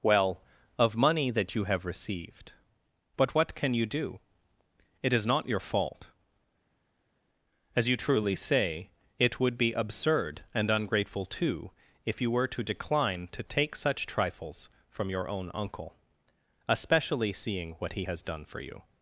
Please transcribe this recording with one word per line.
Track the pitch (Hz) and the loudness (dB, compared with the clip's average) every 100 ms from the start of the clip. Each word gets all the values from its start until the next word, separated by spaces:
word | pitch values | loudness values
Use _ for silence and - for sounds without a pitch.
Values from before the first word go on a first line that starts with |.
"Well, | 110 104 95 90 - _ _ - | 6 6 6 0 -12 _ _ 4
of | 117 | 4
money | 110 139 165 131 | 6 4 4 2
that | 113 95 | 0 0
you | 113 | -2
have | 98 92 | 0 0
received. | 90 - - 92 82 - - - _ _ _ _ _ - | 0 -6 -4 -6 -8 -16 -20 -20 _ _ _ _ _ 0
But | 135 | 2
what | 156 165 | 4 0
can | - 139 | 0 0
you | 117 | 2
do? | 113 143 117 92 _ _ _ _ _ _ _ _ | 0 -2 -4 -8 _ _ _ _ _ _ _ _
It | 135 | 2
is | 123 107 | 2 4
not | 143 - | 0 2
your | 104 | -2
fault. | - 104 80 - - _ _ _ _ _ _ _ _ _ _ _ _ _ _ _ _ | 0 0 0 -6 -20 _ _ _ _ _ _ _ _ _ _ _ _ _ _ _ _
As | - 117 | 0 2
you | 127 | 0
truly | - 127 104 95 | 2 2 2 -2
say, | - 139 95 80 95 _ _ _ | 2 2 2 -4 -12 _ _ _
it | 123 - | 2 4
would | 127 120 | 0 2
be | 117 | 0
absurd | 113 110 - 156 151 80 78 - | 0 -4 -2 0 0 -2 -8 -6
and | 117 107 | -2 2
ungrateful | 107 104 107 101 101 95 | 0 2 0 0 -6 -8
too | - 165 87 - _ _ _ - | -2 -2 -2 -8 _ _ _ -6
if | - | -2
you | 120 | 0
were | 120 131 | 0 0
to | - | -4
decline | 110 104 - 151 120 90 90 | -4 -6 -2 0 2 -2 -8
to | - | -10
take | - - 147 - | -4 -2 -2 -2
such | 147 131 - | -2 -2 -4
trifles | - 92 - 80 76 - _ _ | -2 -2 -2 -14 -12 -18 _ _
from | - 95 | -6 -4
your | 92 92 | -2 -4
own | 98 90 - | -6 -6 -6
uncle; | 101 - 80 - _ _ _ _ _ _ - | -6 -8 -14 -16 _ _ _ _ _ _ 0
especially | 113 - 160 - 135 107 | 0 4 2 2 -2 0
seeing | 95 - 98 82 | 0 -2 -2 -6
what | 80 87 | -6 -6
he | 104 | -4
has | 92 85 | -4 -6
done | - 78 | -6 -8
for | 76 - | -10 -12
you. | 69 - - _ | -12 -14 -18 _